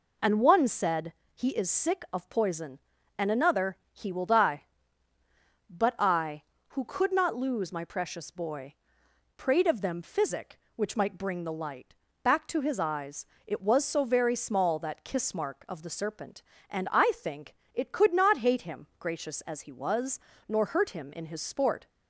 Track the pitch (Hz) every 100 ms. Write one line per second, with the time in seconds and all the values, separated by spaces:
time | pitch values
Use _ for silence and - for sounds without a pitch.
0 | _ _ 180 214 254 381 269 - 175 165
1 | 160 _ _ _ 247 - 185 - 320 349
2 | - 185 _ 233 208 160 156 131 _ _
3 | _ - 196 226 320 220 190 - _ -
4 | 202 180 180 226 180 147 _ _ _ _
5 | _ _ _ _ _ _ _ 170 233 -
6 | 196 170 160 151 _ _ _ - 254 -
7 | 381 370 359 247 269 240 175 175 170 196
8 | 175 170 - - 165 147 135 _ _ _
9 | _ _ _ - - 302 349 233 180 170
10 | - - 415 160 - - _ - 208 226
11 | 202 180 196 175 165 160 156 139 - _
12 | _ _ 240 311 - 320 277 214 160 151
13 | 143 147 - _ - 208 190 254 277 294
14 | 254 247 240 240 - 202 180 156 160 -
15 | - 262 - 180 143 - - 170 160 -
16 | 208 - - - _ - _ 185 185 226
17 | 415 - 165 143 147 _ _ - 269 -
18 | 415 349 392 311 240 247 175 131 156 _
19 | 175 165 - - - 156 - 127 143 220
20 | 262 - _ - - 214 208 330 415 175
21 | 139 - 160 160 - - 269 - - _